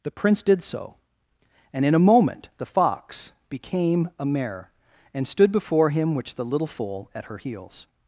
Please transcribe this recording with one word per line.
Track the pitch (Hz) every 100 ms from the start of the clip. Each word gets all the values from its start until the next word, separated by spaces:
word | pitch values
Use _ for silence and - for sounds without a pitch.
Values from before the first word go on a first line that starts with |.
The | -
prince | - 208 202
did | - 190
so, | - 113 98 _ _ _ _ _ _ _ _
and | 135
in | 143
a | 160
moment | 185 240 170 - - _
the |
fox | - - 165 95 - - - _ _
became | 135 - 185 175 170 170 -
a |
mare | 143 143 120 95 90 _ _ _ _
and | 135 131
stood | - 202
before | 202 - 160 156
him, | 151 160
which | 143 -
the | -
little | 120 147 156
foal | - 104 98 -
at | 117
her | -
heels. | 104 135 104 90 - - _